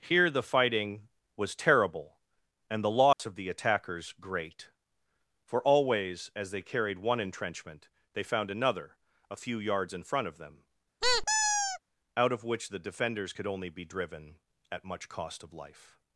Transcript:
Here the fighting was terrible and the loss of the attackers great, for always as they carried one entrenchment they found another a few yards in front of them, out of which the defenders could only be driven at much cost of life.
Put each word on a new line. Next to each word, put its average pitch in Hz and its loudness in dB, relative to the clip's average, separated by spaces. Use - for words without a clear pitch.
Here 175 6
the 135 2
fighting 107 2
was 101 -2
terrible 92 4
and 107 -2
the 107 4
loss 131 6
of 107 -8
the 92 -6
attackers 92 -2
great, 90 -8
for 123 0
always 120 2
as 101 -6
they 95 -6
carried 107 -2
one 117 0
entrenchment 90 -8
they 104 -4
found 104 0
another 101 -2
a 101 -10
few 120 -6
yards 98 0
in 87 -8
front 131 -2
of 82 -10
them, 73 -18
out 123 2
of 113 -8
which 117 -4
the 98 -10
defenders 101 -4
could 101 -8
only 95 -6
be 85 -12
driven 80 -10
at 87 -10
much 92 -10
cost - -10
of 80 -20
life. - -18